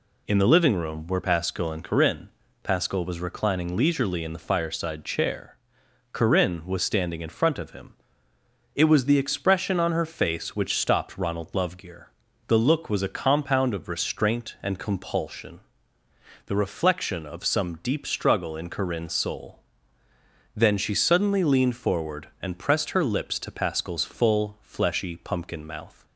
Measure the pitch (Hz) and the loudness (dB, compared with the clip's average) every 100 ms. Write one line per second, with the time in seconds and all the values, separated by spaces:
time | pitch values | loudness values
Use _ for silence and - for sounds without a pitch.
0 | _ _ - 101 101 170 165 92 80 80 | _ _ 0 4 6 6 6 2 0 -6
1 | 80 92 95 87 - - 85 80 - 117 | -2 -2 2 2 0 -4 -4 -4 -2 2
2 | 147 80 - _ _ _ - 92 - 95 | 2 0 -12 _ _ _ -2 -2 0 -2
3 | 87 85 87 - 107 92 87 90 156 160 | -2 -4 -6 -2 0 0 -2 0 0 0
4 | 107 87 80 78 - 95 80 - 85 78 | -2 -2 -4 -8 -2 -2 0 -4 -6 -6
5 | - - 156 - - _ _ _ _ _ | -6 -2 -2 -2 -12 _ _ _ _ _
6 | _ - 113 165 127 85 82 92 - 101 | _ 0 4 4 2 0 -4 -2 0 0
7 | 90 82 80 - 165 139 80 64 64 _ | 0 -4 -8 0 0 0 -8 -12 -18 _
8 | _ _ _ _ _ _ _ - 156 151 | _ _ _ _ _ _ _ 0 6 6
9 | 127 143 139 - - 190 - 180 170 165 | 6 2 2 -2 2 2 0 0 0 0
10 | 160 - 87 82 - - 98 - - 95 | -4 -2 -2 0 -4 -2 -2 0 2 2
11 | - - 87 85 82 98 90 87 87 85 | 0 -4 -2 -2 -4 -2 -2 -6 -16 -18
12 | - _ _ _ - 113 117 160 - 104 | -20 _ _ _ 2 4 4 2 2 0
13 | 95 - 135 147 143 135 131 98 82 85 | 0 0 2 2 2 0 0 -2 -6 -6
14 | - - 107 120 - - 101 98 - 98 | -6 0 0 0 -6 -8 -6 -4 -2 -4
15 | - 95 82 - 78 87 _ _ _ _ | -2 -4 -4 -10 -14 -18 _ _ _ _
16 | _ _ - - _ 101 98 - 175 175 | _ _ -20 -20 _ 0 0 2 2 2
17 | - 90 76 82 - 110 90 82 - 143 | -2 -4 -6 -6 -2 -2 -2 -4 -4 -4
18 | - - 139 107 85 80 87 - 92 82 | -4 -2 2 2 0 -6 -6 -4 -2 -2
19 | 82 - 90 71 67 - _ _ _ _ | -4 -4 -4 -6 -10 -18 _ _ _ _
20 | _ _ _ _ _ 110 110 104 - 104 | _ _ _ _ _ 2 4 4 0 -2
21 | - 180 202 196 165 135 127 120 107 87 | 2 2 4 2 4 4 2 0 0 0
22 | 78 76 - _ 95 87 - 151 - 190 | -2 -8 -12 _ -8 -4 0 0 0 -2
23 | 139 101 - - - - 90 - - 85 | 0 0 -2 -8 -8 -2 -2 -2 -6 -6
24 | - - 117 107 104 101 _ - 92 - | -6 2 4 4 0 -6 _ -2 0 0
25 | 90 82 - 90 85 80 78 78 90 _ | -6 -8 -4 -4 -4 -8 -8 -10 -12 _
26 | _ | _